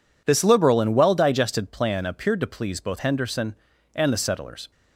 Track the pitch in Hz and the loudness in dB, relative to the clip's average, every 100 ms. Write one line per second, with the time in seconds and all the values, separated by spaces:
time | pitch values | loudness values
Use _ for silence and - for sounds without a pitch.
0 | _ _ - 143 190 233 156 117 110 113 | _ _ 0 2 4 4 6 4 2 4
1 | 165 180 151 127 117 - 98 - 117 98 | 4 4 2 2 -2 -2 -8 -4 -2 -2
2 | 92 87 - 214 120 - 110 87 101 92 | -4 -4 -4 -4 -6 -6 -8 -6 -8 -6
3 | 135 139 123 - 110 107 _ _ _ - | -4 -4 -4 -6 -8 -10 _ _ _ -4
4 | 151 110 - 92 64 57 - _ _ | -2 -2 -4 -6 -8 -16 -20 _ _